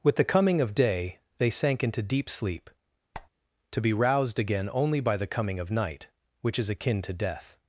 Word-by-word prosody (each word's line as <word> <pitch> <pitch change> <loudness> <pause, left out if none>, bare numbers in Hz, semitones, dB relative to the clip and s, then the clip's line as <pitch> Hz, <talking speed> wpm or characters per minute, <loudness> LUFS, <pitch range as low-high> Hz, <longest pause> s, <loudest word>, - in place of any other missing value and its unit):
With 145 - +5
the - - +2
coming 190 -4 +5
of 115 -6 -1
day 90 -2 +1 0.2
they 120 -1 +2
sank 135 +2 +2
into 115 -2 -1
deep 135 +7 -2
sleep, 95 -7 -1 1.0
to - - -2
be 110 -1 +2
roused 125 0 +2
again 100 -2 -1
only 145 +3 +1
by 115 -6 +1
the 100 -1 -4
coming 95 -5 -3
of 90 - -7
night, 105 -10 -3 0.3
which 120 +1 -1
is 110 -3 0
akin 105 -1 -1
to 95 +2 -5
death. 90 - -6
115 Hz, 195 wpm, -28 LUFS, 100-130 Hz, 1.0 s, With